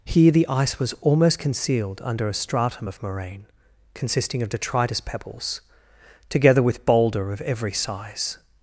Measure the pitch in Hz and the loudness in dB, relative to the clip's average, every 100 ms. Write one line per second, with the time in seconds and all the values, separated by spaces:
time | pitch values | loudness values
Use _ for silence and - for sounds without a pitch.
0 | - 175 165 156 160 135 135 - 127 - | 2 6 6 6 2 0 -2 -2 -6 -2
1 | 151 151 165 - 143 127 - 127 101 95 | 2 4 4 2 -4 -4 -2 -2 -2 -8
2 | 131 113 107 98 - 127 120 - 110 - | -6 -4 -2 -4 -4 -2 -2 -4 -10 -8
3 | 101 95 92 98 104 _ _ _ _ - | -8 -6 -8 -12 -18 _ _ _ _ -8
4 | 127 - - 127 110 113 - 123 120 110 | -4 -2 -2 -6 -4 -6 -2 -2 -2 -4
5 | - 110 - 120 - - _ _ _ _ | -8 -10 -10 -12 -10 -12 _ _ _ _
6 | - _ _ 147 135 131 123 - - 117 | -20 _ _ 4 6 6 4 2 2 4
7 | 113 107 98 101 151 113 110 - - 98 | 4 0 -6 -6 -6 -4 -4 -6 -6 -8
8 | 104 - - - _ _ | -12 -10 -10 -10 _ _